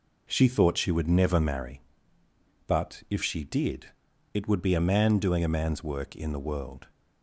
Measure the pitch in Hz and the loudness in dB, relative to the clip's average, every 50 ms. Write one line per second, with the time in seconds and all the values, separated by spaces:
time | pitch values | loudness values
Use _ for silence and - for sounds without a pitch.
0 | _ _ _ _ _ _ - - 135 123 - - 92 85 85 - - 98 85 82 | _ _ _ _ _ _ 0 2 2 2 4 4 4 4 4 0 -2 0 0 0
1 | 78 82 87 90 92 90 90 85 78 73 69 67 64 64 65 - _ _ _ _ | 2 2 4 4 4 4 2 2 2 0 -2 -4 -8 -10 -12 -16 _ _ _ _
2 | _ _ _ _ _ _ _ _ _ _ _ _ _ - 90 80 82 - - - | _ _ _ _ _ _ _ _ _ _ _ _ _ -2 0 0 0 -4 -12 -20
3 | - _ 101 87 - - - 82 73 - - 139 156 107 67 65 - - _ _ | -8 _ -4 -4 -4 -4 -6 -6 -8 -4 -4 -2 -2 -2 -4 -6 -14 -20 _ _
4 | _ _ _ _ _ _ _ 104 98 - 107 90 90 95 90 82 85 90 98 104 | _ _ _ _ _ _ _ -6 0 0 -2 0 2 2 2 4 2 2 2 4
5 | 107 110 107 98 95 92 87 85 85 80 80 78 80 80 78 - - 76 71 69 | 4 4 2 2 2 2 2 2 0 0 0 0 0 -2 -2 -4 -4 -6 -6 -6
6 | 69 - - - 80 76 73 71 67 76 73 71 65 65 67 67 - - _ _ | -6 -8 -10 -8 -6 -6 -6 -4 -4 -4 -6 -6 -6 -10 -14 -16 -20 -20 _ _
7 | _ _ _ _ | _ _ _ _